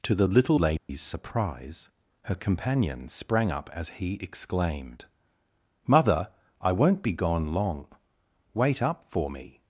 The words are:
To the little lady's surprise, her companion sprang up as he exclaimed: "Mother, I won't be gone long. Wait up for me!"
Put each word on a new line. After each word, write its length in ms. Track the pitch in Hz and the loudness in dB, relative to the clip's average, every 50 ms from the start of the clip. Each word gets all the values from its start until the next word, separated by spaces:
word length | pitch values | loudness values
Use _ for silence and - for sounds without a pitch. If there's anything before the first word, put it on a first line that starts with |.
| - | 0
To 120 | - 107 | 0 2
the 120 | 92 98 | 4 4
little 320 | 92 95 123 127 - 156 | 6 6 4 6 6 2
lady's 420 | 147 82 78 78 78 _ - 69 69 | 4 4 2 2 0 _ -8 -10 -8
surprise, 880 | - - - - - - - 117 104 90 67 60 64 69 80 - - - _ _ _ _ _ _ _ | -8 -8 -10 -10 -12 -6 -2 -2 -2 -2 -4 -8 -12 -14 -14 -14 -16 -20 _ _ _ _ _ _ _
her 120 | - 92 | -6 -4
companion 720 | 85 - 101 95 82 - 123 135 139 110 76 67 62 65 | -2 0 -2 0 0 0 0 0 2 0 0 -2 -6 -10
sprang 460 | 73 - - - - 113 113 113 95 71 | -12 -12 -12 -4 0 2 2 2 2 -2
up 160 | 71 73 - | -4 -6 -8
as 300 | - 85 85 - - - | -8 -8 -8 -8 -8 -6
he 140 | 92 90 101 | -4 -4 -4
exclaimed: 880 | 101 95 90 - - - - 98 90 87 85 76 71 65 62 60 - - _ _ _ _ _ _ _ _ _ _ _ _ _ _ _ _ | -6 -8 -14 -14 -16 -8 -2 0 0 0 0 -2 -4 -10 -14 -16 -18 -20 _ _ _ _ _ _ _ _ _ _ _ _ _ _ _ _
"Mother, 400 | - 131 156 143 113 80 76 95 - _ _ _ _ _ _ | 4 4 6 6 6 2 2 0 -6 _ _ _ _ _ _
I 140 | - 92 92 | 0 0 4
won't 280 | 92 131 180 196 196 | 4 4 4 4 2
be 120 | - 98 | 0 -4
gone 400 | 85 82 95 82 85 82 78 76 | -2 0 0 2 2 0 0 0
long. 340 | 80 92 104 98 78 71 71 _ - _ _ _ _ _ _ _ _ _ _ _ | -2 -2 -2 -2 -4 -6 -10 _ -20 _ _ _ _ _ _ _ _ _ _ _
Wait 300 | _ 107 123 143 131 - | _ 0 0 0 0 0
up 220 | 117 143 165 - _ | -2 -2 -2 -6 _
for 260 | _ - 90 76 71 | _ -4 -4 -4 -4
me!" 280 | 69 67 65 62 - _ _ | -6 -10 -14 -18 -20 _ _